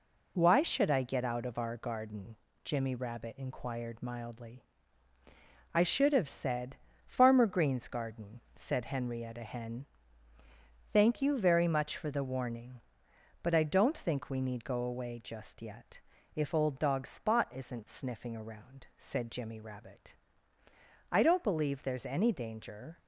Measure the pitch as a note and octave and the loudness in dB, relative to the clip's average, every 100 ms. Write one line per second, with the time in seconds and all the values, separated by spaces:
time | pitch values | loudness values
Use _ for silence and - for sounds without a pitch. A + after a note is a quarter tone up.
0 | _ _ _ - E3+ A3 E4+ - F#3 C3+ | _ _ _ 4 6 6 4 0 2 2
1 | B2+ B2+ B2 A#2+ A#2+ A#2+ A#2 A#2 B2 A2+ | 2 -2 -2 -2 -4 -4 -4 -4 -6 -6
2 | A2 G#2 G2 A2 _ _ - C#3+ C3+ B2 | -6 -10 -10 -16 _ _ -4 0 0 -2
3 | B2 A#2 - - C3 - B2+ A#2+ A#2 A2+ | -4 -6 -8 -8 -8 -6 -6 -4 -6 -6
4 | B2 A#2+ A#2+ A2+ A#2 B2 _ _ _ _ | -8 -6 -8 -10 -14 -16 _ _ _ _
5 | _ _ - - - - _ E3 F3 - | _ _ -20 -20 -20 -20 _ 2 4 4
6 | C#4+ C#4 D3+ - C#3 B2 B2+ - - _ | 4 4 2 -2 0 -2 -4 -12 -20 _
7 | - - B3+ C4 A3 F3+ D3 B2+ - A#2+ | -12 6 8 8 4 4 2 2 -2 -6
8 | A2+ A2+ G2+ A#2 _ - - C3+ B2 C3+ | -6 -8 -14 -14 _ -8 -2 -2 0 -2
9 | B2 A#2 A2+ A#2 A2 B2 A2+ A#2 C#3 _ | -2 -4 -6 -8 -8 -8 -6 -8 -10 _
10 | _ - - - - - - - - G#3+ | _ -20 -20 -20 -20 -20 -20 -20 2 6
11 | G#3+ - C4+ C#4 F#3 E3+ E3+ D#3 D3 - | 6 4 0 4 4 6 4 2 0 -4
12 | D3+ C#3 C3+ B2+ B2 A#2 B2 B2 _ _ | -4 -2 -2 -2 -2 -6 -10 -16 _ _
13 | _ _ _ _ F3 D#3+ D#3 F#3 A#3+ E4 | _ _ _ _ 2 2 4 4 4 2
14 | - C#3+ - C3 C3 B2 - B2 B2 B2 | -2 -2 -2 -2 -2 -4 -4 -2 -2 -4
15 | B2 A#2+ - A2+ - - A2+ G#2+ - - | -6 -8 -10 -10 -10 -12 -12 -12 -16 -20
16 | - - _ - D3+ D#3+ D3+ C3 D3 C3+ | -20 -20 _ -4 0 2 2 2 0 0
17 | C3 - - A#3 - C3 - A#2+ G#3 - | -2 -4 2 2 0 -4 -6 -8 -6 -6
18 | C3 A#2 B2 A2+ A2 G#2+ B2 C3 - _ | -4 -6 -8 -8 -8 -12 -16 -18 -20 _
19 | - C3 A#2 B2 A2+ A2+ G#2+ G#2 G2 - | -4 -2 -2 -6 -8 -10 -12 -14 -16 -20
20 | - - _ _ _ _ _ _ - - | -20 -20 _ _ _ _ _ _ -20 -20
21 | _ F3+ C#4 F4 A3+ D#3+ D3 C#3 C3+ B2+ | _ 4 6 4 2 0 0 0 -4 -4
22 | B2 C#3 A#3+ D#3+ A2+ A2 - G#2 C3 E3+ | -4 2 2 2 -4 -6 -10 -10 -12 -14